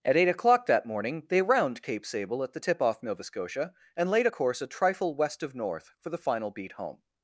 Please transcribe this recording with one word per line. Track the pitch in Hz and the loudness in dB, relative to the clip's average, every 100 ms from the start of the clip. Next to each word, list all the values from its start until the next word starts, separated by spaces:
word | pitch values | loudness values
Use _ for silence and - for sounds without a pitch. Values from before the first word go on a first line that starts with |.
At | - 147 | 4 4
eight | 180 | 4
o'clock | 175 240 240 | 4 4 4
that | 240 117 117 | 4 2 2
morning | 107 110 160 - | -4 -2 -6 0
they | 185 | 0
round | 190 262 151 117 | 4 2 2 -4
Cape | - 107 - | -6 -8 -6
Sable | 110 95 123 | -6 -4 -4
at | 131 | -4
the | 160 | -4
tip | - - | -4 2
off | 123 107 | 2 0
Nova | 117 95 | -6 -6
Scotia, | 98 104 90 135 170 _ _ | -6 -8 -6 -6 -8 _ _
and | - 180 | -4 2
laid | 220 | 2
a | 240 | 2
course | - 127 123 | 2 0 0
a | 131 | -8
trifle | - 185 190 180 | 0 0 2 -4
west | 143 147 - | 0 -2 -2
of | 147 | -10
north | 131 104 80 - _ | -4 -4 -4 -10 _
for | 170 | -10
the | 160 | -4
final | - 117 104 | -2 -2 -4
beat | 101 95 | -8 -12
home. | - 87 - _ _ | -10 -10 -12 _ _